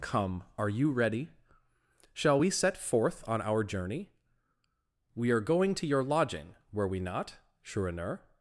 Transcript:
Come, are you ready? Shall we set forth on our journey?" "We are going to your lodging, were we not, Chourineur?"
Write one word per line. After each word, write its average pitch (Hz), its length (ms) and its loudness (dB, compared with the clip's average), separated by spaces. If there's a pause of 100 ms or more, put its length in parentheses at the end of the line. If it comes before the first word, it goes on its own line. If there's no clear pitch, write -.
Come, 92 420 -2 (140)
are 104 120 0
you 127 220 2
ready? 120 380 0 (840)
Shall 143 260 4
we 165 120 4
set - 280 0
forth 123 520 0
on 113 140 0
our 107 220 0
journey?" 101 480 -6 (1040)
"We 120 160 2
are 117 100 4
going 180 340 2
to - 120 -4
your 139 160 2
lodging, 117 520 -2 (160)
were 101 160 0
we 92 120 -2
not, 92 400 -6 (240)
Chourineur?" 92 580 -4 (200)